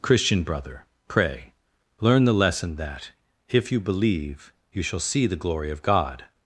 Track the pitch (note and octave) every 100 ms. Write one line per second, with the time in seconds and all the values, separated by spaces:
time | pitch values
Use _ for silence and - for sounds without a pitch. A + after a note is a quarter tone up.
0 | - A#2+ - G2 E2 D2 C#2 B1+ _ _
1 | _ - E2+ C#2 - _ _ _ _ _
2 | A2 C3 B2 G#2 F#2+ - F2 D#2+ D2+ C#2
3 | - _ _ _ _ B2 G#2 B2 G2 F#2+
4 | A2 F2 D2 C#2+ - _ _ G2 F2 F2+
5 | - C#3+ A#2+ F2 F2 D#2+ D2+ D2 - G2
6 | C#2 C2 - _